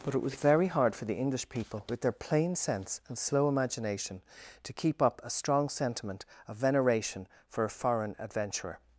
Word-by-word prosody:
But 140 - -3
it - - +2
was 135 - -3
very 150 +6 +5
hard 160 -8 +3
for 120 - -8
the 110 - -1
English 130 +1 -2
people, 110 -3 -7
with 120 +2 -5
their 125 - +3
plain 160 +8 0
sense 95 - -2
and 125 - -8
slow 140 +1 +3
imagination, 110 -8 -2 0.4
to - - -8
keep 160 -2 -1
up - - +4
a - - -11
strong 145 0 +2
sentiment 115 -7 -4 0.2
of 110 - -10
veneration 120 -7 +2 0.2
for 115 - -1
a 110 - -1
foreign 110 -4 -1
adventurer. 105 -2 -5
125 Hz, 185 wpm, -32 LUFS, 110-140 Hz, 0.4 s, very